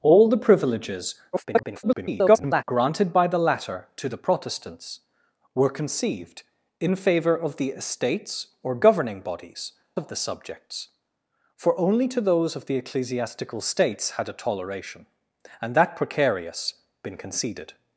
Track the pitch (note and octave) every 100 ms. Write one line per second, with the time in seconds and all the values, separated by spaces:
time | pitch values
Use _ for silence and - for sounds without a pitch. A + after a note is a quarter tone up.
0 | D3+ F#3 A3+ A#3+ - G3 C#3 A2+ - F#2+
1 | F2+ - _ - - - - G2+ G#3+ B3+
2 | - G3+ G3 G#3+ C#3+ C#3+ - B2 C3 D#3+
3 | F#3+ F3+ F3 F3 E3 B2 - F#2 - -
4 | C3+ A#2 - F3 B2 - - E2+ - -
5 | _ _ _ _ _ B2+ C3+ C3+ D3 -
6 | G3 G#2 E2+ - _ _ _ _ E3 F#3
7 | F#3+ E3+ D#3+ E3 D#3+ - C3+ F#3 - -
8 | B2+ F#3+ - - - _ C3 A#2+ G#3+ F#3
9 | B2 G2 F#2 E2+ E2+ - - _ _ -
10 | D3+ G#2 - G2 - D#2+ _ - - _
11 | _ _ _ _ _ _ E3+ E3+ F3+ A3+
12 | B3+ B3+ G3 E3+ E3 - - C3+ B2 C3+
13 | B2+ B2 A2+ - - A2+ - - D#3 G2+
14 | - - G#2+ G2+ B2 G2+ F#2 G2 - F2
15 | - _ _ _ - - A#2 B2+ E3+ -
16 | C#3+ - C#3 F#2+ E2+ - - - _ _
17 | G#2+ F#2 G#2 - A#2+ F#2+ D#2 - _